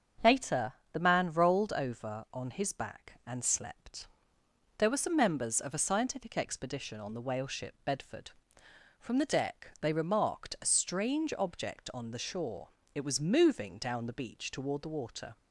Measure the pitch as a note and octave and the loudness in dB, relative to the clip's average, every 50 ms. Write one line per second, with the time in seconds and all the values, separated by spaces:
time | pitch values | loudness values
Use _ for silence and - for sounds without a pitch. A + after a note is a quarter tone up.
0 | _ _ _ - - A3+ C4 C4 - - D#3 B2+ A2 A2 - _ _ _ - D#3+ | _ _ _ 4 6 6 6 6 2 -2 0 0 0 -2 -6 _ _ _ -4 2
1 | E3+ F3+ F3+ F3+ F3+ F3 D3+ E3 E3+ F3 F#3 G3 G#3+ G3+ - - C#3+ B2+ A#2 - | 6 6 6 6 4 2 4 6 6 6 6 4 2 0 0 -2 -2 -2 -4 -6
2 | - A2 G#2+ A2 A2 _ - B2+ B2+ B2+ - - G3+ G3+ - - A3+ G3+ - - | -8 -8 -8 -8 -10 _ -8 -6 -6 -6 -4 -2 -4 -4 -2 -4 -6 -6 -6 -14
3 | _ - - - _ - B2 B2 A#2 - - - A2 - - _ _ - - - | _ -20 -20 -16 _ -6 -6 -2 2 2 0 0 -2 -10 -12 _ _ -16 -14 -14
4 | - - _ _ _ _ _ _ _ _ _ _ _ _ _ - G#3+ A3 C4+ C4+ | -16 -16 _ _ _ _ _ _ _ _ _ _ _ _ _ 2 4 4 4 2
5 | - E4+ E4+ D#4 B3 F#3+ D#3+ C3 A#2+ A2+ A2+ - - C3+ - D3+ - - F#3+ G#3 | 0 2 4 4 4 4 4 0 -2 0 -2 -2 -2 -2 0 0 2 2 2 2
6 | B3 B3+ - C4 - A3 - E3+ - - - - C#3+ C3 C#3+ C3 - - A2 G#2+ | 2 0 -4 -8 -12 -4 -2 -2 -2 -2 -4 -8 -6 -6 -6 -6 -6 -8 -10 -8
7 | G#2 G#2 A2 A#2+ A#2+ C3+ B2+ C3 C3+ C3+ - - - - _ _ _ D3 C#3 C#3+ | -8 -8 -8 -6 -4 -2 -2 -2 -2 -4 -6 -8 -8 -10 _ _ _ -2 -2 -2
8 | - - - - - - - - _ _ _ - - - - - - - _ _ | -4 -14 -14 -14 -14 -16 -20 -20 _ _ _ -20 -20 -20 -20 -20 -20 -20 _ _
9 | - - A#3 C4 D#4 - - D#3 A#2 - - _ - - - - - D3+ D#3 D#3+ | -4 0 0 0 2 4 2 2 2 0 -4 _ -20 -20 -10 -2 -2 0 0 0
10 | D#3+ E3+ G#3 G#3+ E3+ G#2+ - - - - - _ - - - - - - F3 F#3 | 0 2 2 2 2 2 0 -4 -10 -14 -12 _ 0 2 2 2 2 0 -2 -2
11 | G#3 B3 C#4 D#4 D#4+ D4 - - G3 F3+ - - - G2+ - - _ - - B2 | 0 0 0 -2 -2 -2 0 -2 -2 -2 -2 -6 -8 -8 -8 -10 _ -12 -10 -8
12 | A#2 A2+ A#2+ A#2+ - - - F#3 D#3+ B2 G#2 E2 E2 - _ _ _ _ _ D3 | -8 -8 -8 -6 -8 -6 -4 -4 -4 -4 -6 -8 -12 -16 _ _ _ _ _ -6
13 | C#3 D3 B2 B2 D3 E3+ A3 D#4+ F4 D#4+ A#3+ - G#2 G2 E2+ G#2 - B2 B2 A#2+ | -4 -2 -2 0 0 2 6 6 6 6 4 2 -8 -10 -10 -6 -4 -4 -4 -2
14 | A#2 A#2 A#2+ - C3 G#2+ - _ - - - - C3 C#3 C#3+ D3 - D#3+ D#3 D3+ | -4 -6 -6 -6 -8 -8 -8 _ -10 -8 -8 -6 -4 -4 -4 -4 -6 -6 -6 -6
15 | A#2+ A2 - - - - A#2 _ _ _ | -6 -6 -10 -12 -12 -12 -14 _ _ _